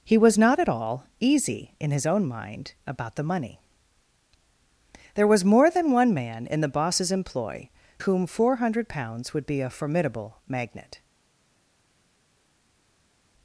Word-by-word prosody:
He 220 - +4
was 225 -1 +7
not 230 +7 +6
at 350 - +2
all 115 +4 -4 0.2
easy 270 +3 +1
in 150 -2 -3
his 145 0 -1
own 200 +5 +1
mind 110 - -10
about 125 -5 -9
the 150 - -5
money. 185 +4 -5 1.5
There 205 0 +4
was 210 -3 +5
more 240 +10 +8
than 345 -4 +1
one 245 -2 +4
man 120 -5 -7
in 150 +1 -2
the 150 - +1
boss's 170 +6 0
employ 190 -1 -6 0.3
whom 185 -2 0
four 230 - +1
hundred 235 -2 -2
pounds 120 -3 -9
would 150 -3 -4
be 145 -2 -3
a 130 - -4
formidable 135 -7 -4
magnet. 125 -4 -9
165 Hz, 145 wpm, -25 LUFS, -, 1.5 s, more